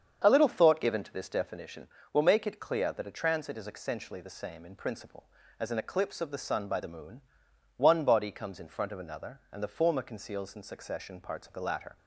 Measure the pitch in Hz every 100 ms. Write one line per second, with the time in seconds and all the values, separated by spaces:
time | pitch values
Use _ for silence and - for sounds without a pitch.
0 | _ _ 208 277 302 - 165 151 120 104
1 | - 95 - 98 - 90 80 - 65 -
2 | - 147 156 214 214 - - 120 90 80
3 | 101 - 160 160 151 113 101 - - 113
4 | - 95 92 - 95 82 85 95 - 113
5 | - - _ _ - _ 107 117 - 180
6 | 196 - 147 143 - 117 101 95 90 82
7 | 76 123 _ _ _ _ _ - 139 165
8 | 135 113 104 - 101 92 82 - 98 98
9 | 82 78 98 135 _ 101 104 - 165 147
10 | - 110 - 101 98 107 - 101 - 85
11 | - 92 - 80 - 95 90 78 - -